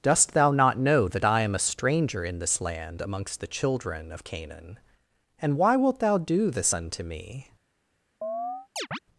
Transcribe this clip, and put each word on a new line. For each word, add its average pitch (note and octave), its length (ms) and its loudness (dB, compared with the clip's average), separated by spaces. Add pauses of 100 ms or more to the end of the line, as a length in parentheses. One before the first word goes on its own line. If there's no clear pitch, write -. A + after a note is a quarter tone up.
Dost - 300 4
thou D3 180 6
not C3 280 4
know C3 280 4
that F2+ 160 -2
I A2 180 4
am G#2 120 0
a F#2+ 60 0
stranger C3 640 0
in F2 140 -6
this E2+ 200 -2
land E2 420 -6
amongst G2 380 -6
the - 80 -8
children F2 640 -4
of E2 120 -14
Canaan, D#2+ 560 -14 (600)
and D3 180 0
why G#3 180 4
wilt C4 240 2
thou G#3 180 2
do F3 320 0
this A#2 240 0
unto E2+ 320 -6
me F2 460 -12 (1700)